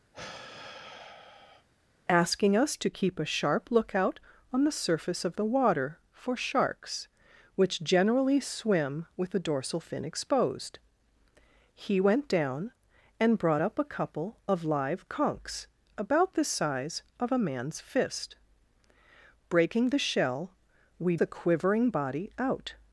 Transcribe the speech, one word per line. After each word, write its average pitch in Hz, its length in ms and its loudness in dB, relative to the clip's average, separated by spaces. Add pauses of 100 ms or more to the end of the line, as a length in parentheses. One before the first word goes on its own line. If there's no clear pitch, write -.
(2000)
Asking 190 460 4
us 269 220 2
to - 100 -2
keep 185 320 -2
a 151 60 -2
sharp 165 440 -2
lookout 214 480 0 (340)
on 254 120 2
the 302 80 2
surface - 540 -2
of 170 100 -4
the 208 80 -2
water 208 540 0 (120)
for - 280 -6
sharks, - 720 -2 (460)
which 190 280 0
generally 240 580 4
swim 160 680 -2 (120)
with 180 140 -4
the 202 80 0
dorsal 160 400 -2
fin 127 260 -8
exposed, 160 720 -2 (960)
he 196 260 -2
went 208 300 2
down 151 420 -2 (480)
and 226 180 4
brought 156 240 2
up 196 200 0
a 285 40 0
couple 156 540 -6 (100)
of 175 160 0
live 151 440 -2
conchs - 580 -4 (320)
about 302 380 2
the 311 80 2
size 147 580 -4 (160)
of 240 140 -2
a 262 80 2
man's 139 400 -4
fist. - 560 -4 (1120)
Breaking 190 400 4
the 285 80 2
shell, 151 540 0 (480)
we 175 160 2
the 156 100 2
quivering 190 640 2
body 147 480 -4
out. - 360 -4 (180)